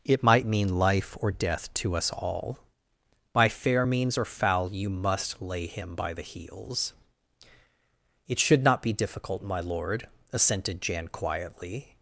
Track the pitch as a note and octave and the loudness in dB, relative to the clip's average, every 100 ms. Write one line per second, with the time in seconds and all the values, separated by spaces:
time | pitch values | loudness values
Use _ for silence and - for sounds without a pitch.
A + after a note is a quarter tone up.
0 | - C3 A#2 A#2+ A2 G#2+ G2+ F2+ F#2+ G2 | 2 4 8 6 6 0 2 4 4 4
1 | - - G#2+ - F2 D#2 - - G2+ E2+ | 0 -4 -4 -2 -2 -2 -4 -4 -2 -2
2 | - - F#2 F2 - C3 _ _ _ _ | -2 -4 -4 -4 -6 -10 _ _ _ _
3 | _ _ _ A#2 A2+ - C3+ B2+ B2+ B2+ | _ _ _ 4 4 4 0 2 2 0
4 | B2+ B2+ A2 - G#2 F#2 F#2 G2 G2+ F#2+ | 0 -2 -4 0 2 2 0 -4 -4 -2
5 | F#2+ F#2+ - - F#2 F2+ E2+ - F2+ E2+ | 0 0 -4 -8 -6 -6 -6 -8 -8 -6
6 | E2+ E2+ - F2+ E2 G2 - A#2+ - - | -6 -6 -10 -12 -14 -14 -8 -6 -6 -10
7 | _ _ _ _ - - _ _ _ _ | _ _ _ _ -20 -20 _ _ _ _
8 | _ _ - B2 - D3 C3+ B2+ A#2 G#2+ | _ _ -6 -2 6 6 8 4 0 0
9 | G#2 - - F#2 G2 F2+ F2 E2+ E2 A2 | -2 -4 -6 -6 -2 -4 -2 -4 -2 -4
10 | - - _ B2 - G2+ - F2+ - E2+ | -6 -20 _ 0 0 0 -4 -6 -4 -6
11 | E2 - E2+ D#2+ F2 - F2+ A2+ - _ | -6 -6 -4 -4 -6 -10 -10 -10 -12 _